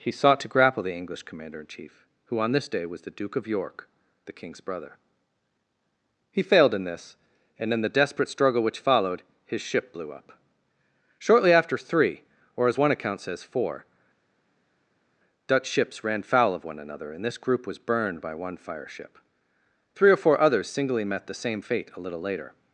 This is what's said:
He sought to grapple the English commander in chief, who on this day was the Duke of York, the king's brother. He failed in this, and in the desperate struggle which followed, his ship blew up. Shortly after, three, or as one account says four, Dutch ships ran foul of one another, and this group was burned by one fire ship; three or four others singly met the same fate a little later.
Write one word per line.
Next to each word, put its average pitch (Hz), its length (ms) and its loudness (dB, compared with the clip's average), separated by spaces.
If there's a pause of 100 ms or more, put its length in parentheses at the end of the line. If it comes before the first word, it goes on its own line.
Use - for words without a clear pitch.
He 135 80 -2
sought 139 280 4
to - 80 -10
grapple 131 340 2
the 90 140 -6
English 87 260 -10
commander 78 380 -14
in 76 80 -16
chief, - 400 -20 (180)
who 113 140 -4
on 113 140 0
this 139 140 -2
day 87 200 -6
was 85 140 -12
the 95 100 -12
Duke - 240 -10
of 113 100 -2
York, 101 420 -6 (380)
the - 80 -16
king's 82 260 -16
brother. 85 380 -12 (1300)
He 196 100 0
failed 156 320 6
in 95 120 -4
this, 85 320 -10 (420)
and 113 120 -4
in 113 100 0
the 107 160 -2
desperate 139 300 2
struggle 123 360 2
which 110 160 -2
followed, 95 420 2 (240)
his 113 160 -6
ship - 320 -4
blew 80 180 -12
up. 69 200 -20 (880)
Shortly 208 340 6
after, 160 240 4
three, 117 460 0 (320)
or 123 120 0
as 120 120 0
one 147 160 4
account 101 260 -4
says 90 240 -10
four, 85 440 -6 (1600)
Dutch 135 180 2
ships - 380 -2
ran 107 200 -4
foul 117 300 4
of 82 120 -8
one 78 140 -10
another, 73 340 -12
and 85 100 -10
this 120 140 -4
group 123 280 -2
was 95 140 -8
burned 110 400 -4
by 78 160 -8
one 90 220 -8
fire 78 320 -12
ship; - 280 -18 (800)
three 196 160 8
or 185 60 6
four 151 240 4
others 127 280 4
singly 127 360 -2
met 98 220 -4
the - 160 -12
same 110 180 -6
fate 101 360 -6
a 90 60 -14
little 87 200 -10
later. 87 340 -6 (180)